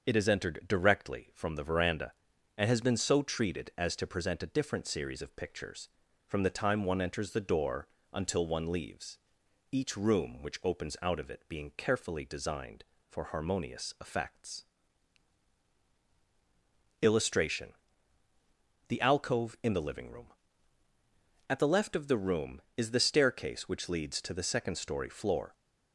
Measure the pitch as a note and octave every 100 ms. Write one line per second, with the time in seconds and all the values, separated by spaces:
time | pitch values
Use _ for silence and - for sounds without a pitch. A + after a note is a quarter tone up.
0 | - A2+ G2+ G2+ F#2 D2+ - F#2+ G2 G2
1 | - B1 - - F2 D2+ C#2+ E2 E2+ D#2
2 | B1+ _ _ _ _ - G#2 A#2+ B2 A2+
3 | - C#3+ C#3 - G#2 D2 - - E2+ -
4 | F#2 F2+ F2 E2+ E2+ D3 C#3+ G2+ - E2
5 | C#2 C2 - - - - G1+ - - _
6 | _ _ _ G#2 F#2 - G#2 G#2 F#2+ F#2
7 | F2+ - G2+ A2+ F#2+ E2+ C#2 C2 - _
8 | _ - F#2 F#2 E2+ D#2+ E2 F2 A#1+ G1+
9 | - - _ _ _ _ _ C3 C3 G2+
10 | G#2 G2+ B1+ B1+ C#2+ - F#2 E2+ D#2 -
11 | F2+ E2 C#2 - _ D#2 D2 - - B2+
12 | - D#2+ C#2 D2+ E2 D2 B1 G#1+ - _
13 | _ - D#2+ D#2 D#2+ F#2+ C#2 B1 - -
14 | - F#2 C2 _ - - _ _ _ _
15 | _ _ _ _ _ _ _ _ _ _
16 | _ _ _ _ _ _ _ _ _ _
17 | A2+ A2 - F#2+ D#2 - - - _ _
18 | _ _ _ _ _ _ _ _ _ A#2+
19 | B2+ C#3+ - A#2+ A#2 - A#2+ F#2 D2 C2
20 | B1 A#1+ A#2+ _ _ _ _ _ _ _
21 | _ _ _ _ - C3 D3 F#3 G#3+ F3
22 | C#3 A#2+ F#2+ E2+ C2+ B1+ _ - A2+ A#2+
23 | - D3+ C3 - C#2 A#1 - F2+ - F2
24 | D2+ - - F2+ - B2 - E2+ - C#2+
25 | B1+ - G#2 D#2 G1+ _ _ _ _